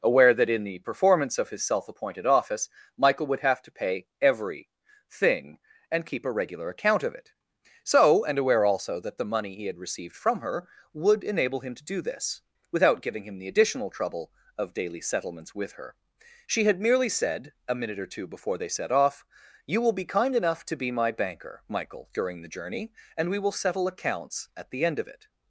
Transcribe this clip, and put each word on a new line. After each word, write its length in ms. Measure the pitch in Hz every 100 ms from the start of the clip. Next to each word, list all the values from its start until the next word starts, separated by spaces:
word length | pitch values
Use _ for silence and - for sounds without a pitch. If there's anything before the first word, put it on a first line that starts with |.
Aware 300 | 123 127 127
that 160 | 117 113
in 140 | 113
the 160 | 104 92
performance 580 | 117 107 190 175 135 -
of 120 | 104
his 140 | 101
self 240 | - 104 -
appointed 380 | - 104 92
office 440 | 104 135 - 110 - - - -
Michael 300 | 139 135 143
would 140 | 135
have 200 | 143 127
to 80 | -
pay 360 | - 98 95 _ _
every 480 | 139 113 101 76 - _ _ _ _
thing, 500 | - 180 95 71 78 _ _ _
and 140 | 165
keep 200 | 160 135
a 60 | 131
regular 380 | 107 87 85 82
account 340 | - 208 214
of 100 | 135
it; 200 | - _ _ _ _ _ _
so 400 | - 277 170 180
and 120 | - 139
aware 260 | 131 117
also 340 | 104 98 - 90
that 180 | 101 -
the 80 |
money 300 | 107 110 104
he 100 | 95
had 120 | 101 87
received 380 | 87 - 85
from 240 | - 220 233
her 260 | 110 139 180 - _
would 300 | 151 180 208
enable 360 | - 196 127 131
him 160 | 127
to 80 | 120
do 180 | - 190
this, 400 | - - - - _ _ _
without 300 | 170 165 120
giving 220 | 123 107
him 120 | 101 98
the 100 | 95
additional 420 | 196 214 - 101
trouble 420 | - 90 85 80 _ _ -
of 160 | 95
daily 280 | - 90 85
settlements 520 | - 104 92 85 80
with 200 | 101 98
her, 220 | - 64 - _ _ - - -
she 180 | 233
had 140 | 214 185
merely 300 | 220 254 254
said, 440 | - 87 82 147 _ -
a 80 |
minute 220 | 123 113 98
or 60 |
two 220 | 95 - 92
before 300 | 90 - 92
they 120 | 85
set 220 | - 82
off," 340 | 135 139 - _ - - _
You 140 | - 202
will 100 | 240
be 140 | 190
kind 300 | 175 196 262
enough 300 | 247 175 165
to 100 | -
be 160 | 147 127
my 200 | 123 117
banker, 520 | 110 98 82 - - _
Michael, 420 | 101 80 - -
during 280 | - 92 87
the 60 | 82
journey, 440 | 90 87 110 220 - -
and 140 | - 170
we 100 | 202
will 120 | 196
settle 360 | - 190 190 185
accounts 600 | 180 147 92 78 - - -
at 120 | -
the 140 | 127
end 160 | 165 135
of 80 | -
it." 200 | - - _ _